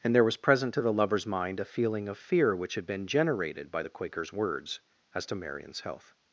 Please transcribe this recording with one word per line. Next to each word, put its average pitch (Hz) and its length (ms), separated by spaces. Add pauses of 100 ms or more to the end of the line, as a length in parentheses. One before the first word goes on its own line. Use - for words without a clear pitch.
And 117 120
there 120 80
was 113 140
present 131 360
to 135 80
the 117 120
lover's 104 340
mind 95 320
a 98 60
feeling 107 420
of 101 100
fear 143 380
which 90 200
had 92 120
been 98 200
generated 92 640
by 82 120
the 76 80
Quaker's 82 420
words 87 500 (320)
as - 140
to - 80
Marion's 73 460
health. - 340 (180)